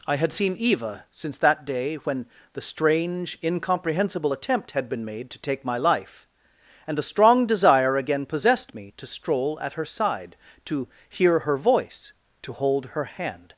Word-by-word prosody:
I 145 - +1
had 160 +2 0
seen 195 -3 +4
Eva 115 - -2
since 150 -4 0
that 150 -1 +3
day 140 +2 -4
when 135 -4 -5 0.3
the - - -9
strange, 170 +3 0
incomprehensible 175 -1 -1
attempt 250 - -2
had 135 -4 -4
been 115 - -6
made 110 +3 -10
to - - -4
take 135 -2 -4
my 120 -1 -3
life, - - -1 0.6
and 155 -1 -5
a 150 - -1
strong 235 - +7
desire 135 - +5
again 140 +1 -2
possessed 225 - +2
me 100 -2 -15
to - - -6
stroll 145 +4 0
at 140 - -6
her 160 +1 -6
side, 130 - -2 0.3
to 140 -5 -3 0.2
hear 175 -3 +3
her 145 -2 -1
voice, 255 - +1 0.3
to - - -8
hold 135 -1 -1
her - - -5
hand. - - -9
150 Hz, 170 wpm, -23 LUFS, 135-180 Hz, 0.6 s, strong